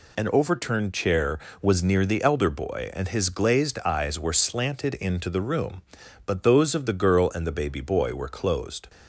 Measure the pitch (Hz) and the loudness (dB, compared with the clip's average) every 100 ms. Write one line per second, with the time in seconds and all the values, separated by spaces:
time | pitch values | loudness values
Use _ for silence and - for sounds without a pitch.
0 | - - 107 127 151 170 - 113 104 - | -10 -6 2 2 2 -2 -2 -2 -2 -2
1 | 95 82 73 73 - - 98 90 90 95 | 0 2 0 -4 -10 -2 2 2 4 2
2 | 98 107 139 147 90 71 - - 57 - | 2 2 2 2 0 0 -6 -6 -8 -6
3 | 92 113 92 92 107 127 147 - 87 78 | -4 -2 -4 0 2 2 0 -2 -2 0
4 | 73 82 82 80 - 120 127 143 143 - | -2 -4 -2 0 -2 -2 -4 -2 -4 -2
5 | 95 90 87 92 110 156 - 92 _ - | -2 -2 -2 -2 -2 -4 -4 -8 _ -20
6 | - - - 98 117 131 151 160 127 92 | -20 -12 -6 2 6 6 6 0 -2 2
7 | 98 90 87 87 82 73 73 67 67 95 | 4 4 4 0 -4 -4 -4 -6 -2 0
8 | 62 65 71 - 95 73 50 - - - | 0 -4 -8 -4 -2 -2 -4 -14 -16 -20